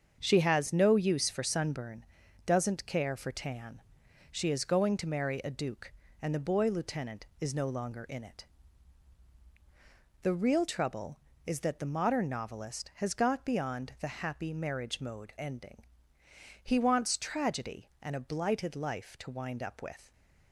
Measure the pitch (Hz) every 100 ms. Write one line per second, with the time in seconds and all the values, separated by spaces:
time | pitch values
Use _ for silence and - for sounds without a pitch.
0 | _ _ - 196 165 156 143 170 202 220
1 | 185 156 - - 127 165 156 131 117 113
2 | - - - - - 180 208 190 - 175
3 | 139 135 135 - 143 120 117 139 - -
4 | - - - - 170 139 - 180 202 202
5 | 165 147 139 135 - 127 143 113 - -
6 | - - 151 151 143 190 220 185 - 156
7 | 123 107 - - 147 143 135 127 120 117
8 | 117 131 107 - - - - - - -
9 | - - - - - - - - - -
10 | _ _ 190 180 226 302 339 - 135 110
11 | 104 147 - - - 156 165 147 143 156
12 | 196 254 160 123 113 110 107 - - -
13 | 202 - 240 269 - 226 135 123 131 -
14 | 147 - 170 147 160 160 160 135 120 -
15 | 131 110 104 - 147 123 - - - -
16 | _ _ _ - - - - 254 247 247
17 | 233 - - 311 269 151 123 - - _
18 | 151 139 123 156 175 220 175 143 151 110
19 | - - - 127 127 123 110 - - -
20 | - _ _ _ _